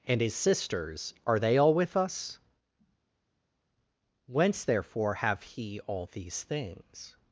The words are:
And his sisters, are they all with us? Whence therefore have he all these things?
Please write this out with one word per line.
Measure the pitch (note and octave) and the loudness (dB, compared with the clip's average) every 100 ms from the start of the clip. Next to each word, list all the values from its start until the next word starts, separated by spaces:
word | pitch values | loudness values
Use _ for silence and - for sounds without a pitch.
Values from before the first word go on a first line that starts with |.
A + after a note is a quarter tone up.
And | - B2 | 0 0
his | A2+ | 0
sisters, | - F#3+ F#3 - F#2+ D#2+ D#2 - - - | 0 0 0 0 -4 -4 -8 -12 -6 0
are | A2 | 2
they | A2+ C3 | 4 6
all | D3+ | 6
with | D#3 F3 | 4 2
us? | G3 F#3 - - - _ _ _ _ _ _ _ _ _ _ _ _ _ _ _ _ _ _ - | 0 -2 -6 -12 -14 _ _ _ _ _ _ _ _ _ _ _ _ _ _ _ _ _ _ -4
Whence | B2+ F#3 F#3+ | 2 2 2
therefore | - A2 - A#2 G#2+ | 2 0 0 -2 0
have | G2+ A2+ G2+ | 2 0 -2
he | - - G#2+ G2+ | -6 -10 -8 -8
all | - G2 F2 | -6 -6 -6
these | - F2 - | -10 -10 -12
things? | - D3+ G2+ E2 - - - _ _ | -6 -6 -6 -12 -18 -20 -20 _ _